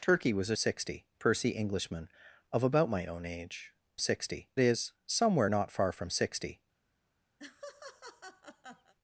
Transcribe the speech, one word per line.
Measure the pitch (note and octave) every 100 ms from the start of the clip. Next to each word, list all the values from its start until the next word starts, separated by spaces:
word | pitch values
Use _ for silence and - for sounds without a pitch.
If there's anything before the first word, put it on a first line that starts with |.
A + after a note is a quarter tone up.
Turkey | - F3 C#3
was | G2 G2
a |
sixty, | A2 - - - - _ _
pursy | A#2 A2 B2
Englishman | G2+ G#2+ F#2+ - E2 D#2+ - - - _
of | A#2+
about | B2+ D3+ D#3+
my | G2 E2+
own | E2+
age, | F2 E2+ F2 - - _ _ -
sixty | - A2 - - - -
is, | B2 A#2 - _ -
somewhere | - A3+ E3+ G2+
not | G#2 G2+
far | - F#2+
from | - F2
sixty. | - G#2+ - - - _ _ _ _ _ _ _ _ C#4+ _ C#5+ - C#5+ - A#4+ - F#4 _ D4 - C4 A#3+ _ _